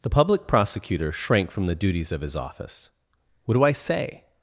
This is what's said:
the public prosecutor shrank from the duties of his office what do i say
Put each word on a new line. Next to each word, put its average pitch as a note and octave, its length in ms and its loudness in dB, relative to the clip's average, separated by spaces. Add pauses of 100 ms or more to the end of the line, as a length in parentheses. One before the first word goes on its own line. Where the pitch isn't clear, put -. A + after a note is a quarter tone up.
the A#2+ 60 -4
public E3 400 2
prosecutor F2+ 640 0
shrank G2 400 0
from F#2+ 160 -2
the E2+ 80 0
duties E2+ 380 -2
of D2 80 -6
his D2+ 160 -6
office - 540 -10 (560)
what A2+ 80 2
do C3 100 6
i C#3+ 80 4
say - 520 -4 (180)